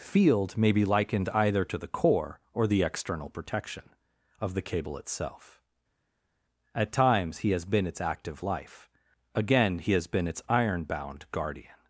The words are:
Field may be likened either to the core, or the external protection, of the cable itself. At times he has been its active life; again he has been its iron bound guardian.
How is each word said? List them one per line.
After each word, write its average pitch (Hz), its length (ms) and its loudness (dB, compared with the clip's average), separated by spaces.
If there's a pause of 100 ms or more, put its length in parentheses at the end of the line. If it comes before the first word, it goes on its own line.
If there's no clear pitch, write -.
Field 123 560 4
may 110 140 6
be 104 120 4
likened 101 460 2
either 104 340 2
to - 140 -4
the 78 100 -8
core, 82 520 0 (140)
or 117 120 2
the 101 180 2
external 78 460 -4
protection, - 640 -8 (500)
of 92 140 -4
the 92 60 0
cable 76 360 -6
itself. - 640 -10 (1120)
At 107 200 -2
times 107 460 2
he 107 120 0
has 87 140 -2
been 98 200 2
its 85 160 -6
active 80 440 -6
life; - 440 -8 (460)
again 107 460 2
he 101 140 0
has 87 120 2
been 90 220 -2
its - 200 -6
iron 110 360 0
bound 73 480 -8
guardian. 76 420 -6 (160)